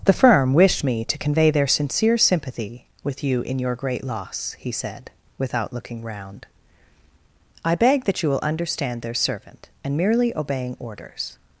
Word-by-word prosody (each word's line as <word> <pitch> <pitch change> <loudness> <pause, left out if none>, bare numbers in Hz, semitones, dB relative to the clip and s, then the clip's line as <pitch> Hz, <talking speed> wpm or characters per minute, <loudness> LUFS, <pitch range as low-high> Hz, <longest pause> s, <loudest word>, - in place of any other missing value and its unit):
"The 195 - +6
firm 150 - +6
wished 185 0 +6
me 120 -5 -1
to 150 - -1
convey 155 +1 +3
their 145 -2 +2
sincere 150 - +3
sympathy 130 - +1 0.2
with 140 +1 -5
you 130 -3 0
in 130 +2 -4
your 125 -1 -2
great 125 0 -4
loss," 110 -8 -6
he - - -7
said, - - -6 0.3
without 125 -3 -3
looking 120 -1 -9
round. 100 -3 -11 1.2
"I 165 +1 +2
beg 255 +6 +3
that 195 -2 -1
you 155 - +2
will 135 - +1
understand 150 -6 -3
their 115 0 -6
servant 120 - -3 0.2
and 140 +1 -3
merely 230 +8 +2
obeying 135 -4 -4
orders." 110 -6 -9
135 Hz, 165 wpm, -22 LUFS, 120-165 Hz, 1.2 s, The